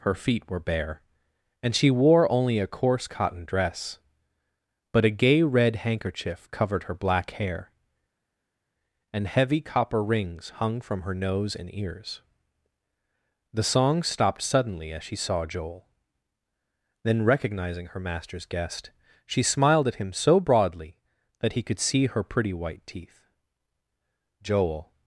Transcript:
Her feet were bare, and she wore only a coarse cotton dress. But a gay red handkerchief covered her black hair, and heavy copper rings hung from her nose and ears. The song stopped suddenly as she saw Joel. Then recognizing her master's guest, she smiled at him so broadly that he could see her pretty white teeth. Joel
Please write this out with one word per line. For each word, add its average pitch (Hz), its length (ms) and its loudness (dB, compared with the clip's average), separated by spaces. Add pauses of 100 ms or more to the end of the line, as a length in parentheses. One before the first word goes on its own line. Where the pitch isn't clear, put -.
Her 98 140 0
feet - 340 -4
were 90 100 -4
bare, 78 440 -4 (580)
and 120 140 -2
she 143 160 4
wore 151 400 6
only 123 260 2
a 98 100 2
coarse - 400 0
cotton 87 380 -4
dress. - 540 -2 (920)
But 113 140 4
a 107 120 2
gay 143 260 4
red 120 340 4
handkerchief 98 720 -6
covered 98 340 -2
her 90 120 -8
black 92 360 0
hair, 92 400 -6 (1400)
and 104 140 -2
heavy 131 360 0
copper 117 420 0
rings 101 460 -2
hung 113 300 -4
from 98 220 -6
her 95 120 -4
nose 95 420 -2
and - 180 -12
ears. - 480 -8 (1300)
The 107 120 -2
song 139 400 2
stopped - 380 0
suddenly 92 500 -2
as 80 100 -8
she - 140 -10
saw 90 280 -2
Joel. 82 440 -10 (1120)
Then 113 220 0
recognizing 92 640 0
her 95 140 -12
master's 87 460 -8
guest, - 460 -6 (340)
she - 160 -2
smiled 143 460 4
at - 80 -4
him 95 160 -6
so 175 280 4
broadly 92 600 2 (400)
that 113 140 0
he 120 120 -2
could - 160 -4
see 135 280 2
her 107 160 -2
pretty 107 280 -2
white 85 340 -8
teeth. - 380 -16 (1160)
Joel 92 500 0 (140)